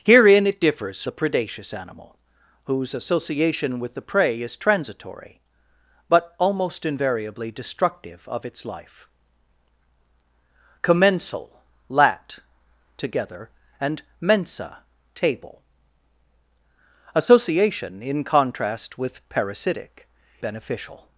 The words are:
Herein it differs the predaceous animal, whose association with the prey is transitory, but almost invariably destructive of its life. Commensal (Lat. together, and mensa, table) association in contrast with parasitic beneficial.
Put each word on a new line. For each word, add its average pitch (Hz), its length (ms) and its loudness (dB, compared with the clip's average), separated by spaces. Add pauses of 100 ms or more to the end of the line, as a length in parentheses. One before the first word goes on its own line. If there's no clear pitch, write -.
Herein 202 440 8
it 196 120 -4
differs 110 440 -2
the 127 100 -6
predaceous 131 600 -4
animal, - 440 -14 (480)
whose 135 300 -2
association 151 840 0
with 120 160 -8
the 135 60 -8
prey 135 400 0
is 117 160 -6
transitory, - 880 -4 (680)
but 170 300 2
almost 185 460 -2
invariably 117 680 -4
destructive - 760 -4
of 120 180 -8
its - 200 -8
life. 87 420 -14 (1700)
Commensal 180 800 0 (260)
(Lat. 131 500 2 (560)
together, 107 540 -6 (320)
and 151 200 -4 (200)
mensa, 180 580 0 (340)
table) - 480 -4 (1500)
association 165 880 4
in 139 220 -4
contrast 123 720 0
with - 300 -8
parasitic - 800 -4 (300)
beneficial. - 800 -10